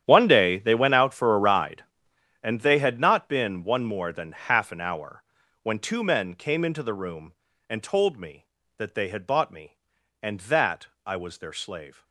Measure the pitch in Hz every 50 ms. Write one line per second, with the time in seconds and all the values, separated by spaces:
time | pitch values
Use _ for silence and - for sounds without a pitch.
0 | _ - 143 208 247 208 143 110 95 90 92 98 104 110 113 113 131 139 135 127
1 | 131 131 - - 127 117 107 101 101 101 101 92 76 76 - - - _ _ _
2 | _ _ _ _ _ _ _ _ - 110 117 110 110 147 147 147 139 131 120 120
3 | 147 185 220 196 _ _ 143 131 120 104 95 90 85 98 120 127 120 113 104 95
4 | 87 85 80 - 85 82 82 - - - 123 113 104 - - 85 87 90 87 78
5 | 73 69 - - _ _ _ _ _ _ _ _ _ 110 110 107 - - 220 240
6 | 220 185 156 113 95 90 87 - - 151 147 165 170 165 156 156 131 113 104 98
7 | 95 90 85 78 80 80 _ _ _ _ _ _ _ _ 113 110 - - - 196
8 | 202 196 147 120 90 78 71 - _ _ _ _ _ _ _ _ 110 98 _ 110
9 | 101 92 98 104 90 90 135 156 147 - 90 80 78 - _ _ _ _ _ _
10 | _ _ _ _ - 107 104 92 92 110 151 160 131 95 82 - - _ _ _
11 | _ 95 98 92 90 87 82 - - 80 78 - - - 95 82 76 69 67 _
12 | _ _